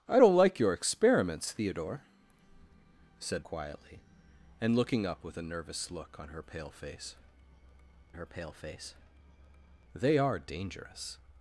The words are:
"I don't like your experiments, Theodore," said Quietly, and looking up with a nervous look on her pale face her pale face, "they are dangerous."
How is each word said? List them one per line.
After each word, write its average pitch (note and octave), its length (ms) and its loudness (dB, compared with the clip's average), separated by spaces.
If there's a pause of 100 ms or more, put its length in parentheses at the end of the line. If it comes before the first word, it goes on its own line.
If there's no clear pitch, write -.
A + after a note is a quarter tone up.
"I A#3 120 6
don't A3 180 10
like F#3 240 6
your G2+ 120 6
experiments, F#2+ 800 2
Theodore," F#2+ 520 -4 (1160)
said - 260 -8
Quietly, - 580 -12 (600)
and A#2 160 2
looking A#2 300 0
up E2+ 180 -6
with E2 140 -10
a E2 100 -10
nervous - 420 -10
look E2 300 -12
on D2 80 -14
her D#2 140 -12
pale D2+ 280 -12
face - 460 -14 (960)
her E2+ 140 -12
pale E2+ 260 -12
face, - 440 -14 (1000)
"they D3+ 220 2
are C3+ 220 0
dangerous." - 800 -10 (220)